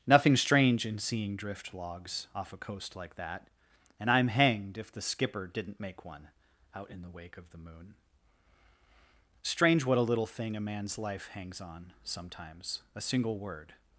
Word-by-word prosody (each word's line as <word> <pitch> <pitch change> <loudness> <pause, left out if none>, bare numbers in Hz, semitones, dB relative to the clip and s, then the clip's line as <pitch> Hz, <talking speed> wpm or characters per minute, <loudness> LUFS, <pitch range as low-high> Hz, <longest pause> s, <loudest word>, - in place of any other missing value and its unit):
Nothing 145 +1 +9
strange 125 -3 +6
in 110 -1 -5
seeing 105 -1 -2
drift 100 0 -9
logs 90 0 -7
off - - -8
a - - -13
coast 100 -2 -9
like - - -12
that; - - -9 0.5
and 110 +3 -1
I'm 125 0 +6
hanged 110 -6 +4
if 110 - -10
the - - -11
skipper 100 -3 -2
didn't 105 +2 -8
make 95 -3 -11
one 75 -3 -16 0.4
out 100 +1 -12
in 90 - -14
the 90 - -14
wake 85 +1 -16
of 85 -2 -18
the 85 - -19
moon. 85 +5 -19 1.5
Strange 165 -4 +5
what 130 -1 +4
a - - +5
little 115 -1 +1
thing 110 -2 -6
a - - -6
man's 105 -1 -5
life 105 -3 -7
hangs 90 -1 -10
on 85 -1 -15
sometimes 85 0 -7
a - - -9
single 115 -5 0
word! 90 -6 -11
100 Hz, 175 wpm, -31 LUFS, 90-115 Hz, 1.5 s, Nothing